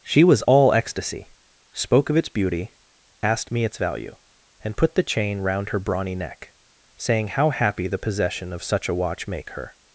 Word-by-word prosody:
She 155 - +5
was 175 - +7
all 135 +1 +7
ecstasy, 115 - -2 0.4
spoke 135 +5 +2
of 150 - +1
its 165 - +2
beauty, 95 -1 -3 0.5
asked 110 +2 0
me 120 -1 0
its 110 - -4
value, - - -5 0.5
and 110 0 -7
put 160 - +2
the 185 - +3
chain 100 -2 -2
round 95 +2 -2
her 100 - -1
brawny 95 -1 -3
neck, 90 -2 -10 0.4
saying 110 -2 0
how 145 +8 +2
happy 105 -8 0
the 95 - -3
possession 95 -3 -3
of 85 -1 -9
such - - -2
a - - -1
watch 90 -2 -4
make - - -8
her. - - -11
105 Hz, 185 wpm, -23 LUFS, 95-120 Hz, 0.5 s, was